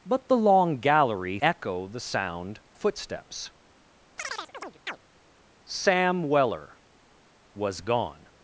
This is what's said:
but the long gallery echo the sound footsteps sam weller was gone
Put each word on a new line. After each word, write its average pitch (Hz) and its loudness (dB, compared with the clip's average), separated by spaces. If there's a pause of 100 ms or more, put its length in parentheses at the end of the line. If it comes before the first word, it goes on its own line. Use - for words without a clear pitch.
but 247 -2
the 262 4
long 190 4
gallery 110 2
echo 95 -2
the 117 -10
sound 92 -6 (120)
footsteps - -8 (2000)
sam 180 2
weller 127 0 (720)
was 98 -4
gone 101 -4 (140)